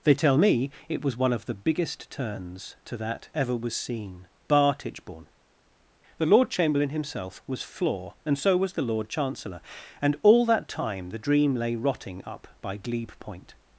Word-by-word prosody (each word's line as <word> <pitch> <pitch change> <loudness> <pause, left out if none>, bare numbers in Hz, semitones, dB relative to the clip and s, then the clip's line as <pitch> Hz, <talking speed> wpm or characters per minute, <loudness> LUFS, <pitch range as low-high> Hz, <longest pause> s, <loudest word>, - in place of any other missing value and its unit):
They 145 -2 +7
tell 140 -1 +4
me 140 - +4 0.2
it 160 -3 -3
was 140 -4 0
one 130 +1 +2
of 115 -3 -2
the - - -4
biggest 160 - -2
turns 95 -7 -8
to 120 - -7
that 110 +1 -6
ever 135 -5 0
was 120 0 -4
seen, 95 -7 -6 0.2
bar 145 -1 +6
Tichborne; - - -11 0.9
the 160 - +1
Lord 220 +9 +7
Chamberlain 145 -5 +2
himself 140 -11 -6
was - - -4
floor, - - -4
and 145 -2 +1
so 190 +5 +4
was 185 0 0
the - - -2
Lord 110 -3 -2
Chancellor; 130 - -4 0.4
and 145 0 +2
all 235 +3 +8
that 230 -1 +2
time 95 -5 -5
the 115 - -7
Dream 145 +2 +3
lay 120 0 -1
rotting 115 -7 -3
up - - -11
by 100 +1 -6
Glebe 115 +1 -5
Point. 95 -4 -14
130 Hz, 180 wpm, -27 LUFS, 110-150 Hz, 0.9 s, all